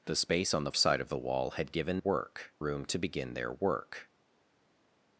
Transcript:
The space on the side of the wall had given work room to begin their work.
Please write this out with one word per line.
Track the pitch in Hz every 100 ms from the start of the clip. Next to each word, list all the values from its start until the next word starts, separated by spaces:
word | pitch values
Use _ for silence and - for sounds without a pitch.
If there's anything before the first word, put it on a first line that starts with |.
The | -
space | 78 - 87 98
on | 80
the | 71
side | - - 69
of | 64
the | 71
wall | 62 65 65
had | - 78
given | 80 76 92
work | 98 80 50 - - _
room | 76 71 69
to | 90
begin | 85 73 64
their | 62 60
work. | 67 98 65 - - - _ _ _ _ _ _ _ _ _ _